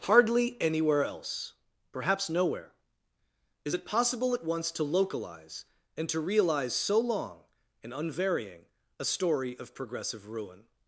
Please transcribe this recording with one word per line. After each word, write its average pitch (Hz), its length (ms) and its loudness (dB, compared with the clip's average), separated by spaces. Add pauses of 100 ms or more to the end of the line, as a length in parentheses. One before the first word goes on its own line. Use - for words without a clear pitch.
Hardly 240 540 6
anywhere 156 440 4
else, - 500 -6 (380)
perhaps 156 360 0
nowhere, 160 440 0 (920)
is 147 120 -2
it 180 120 -4
possible 240 480 2
at 240 120 -4
once 165 260 -2
to 156 140 -2
localize 123 800 -2 (320)
and 160 120 -4
to 160 120 -2
realize 160 520 2
so 208 280 2
long 143 400 -4 (420)
and 120 100 -10
unvarying 139 680 -4 (360)
a 147 60 -8
story 135 560 0
of 123 160 -14
progressive 110 540 -8
ruin. 104 400 -8 (180)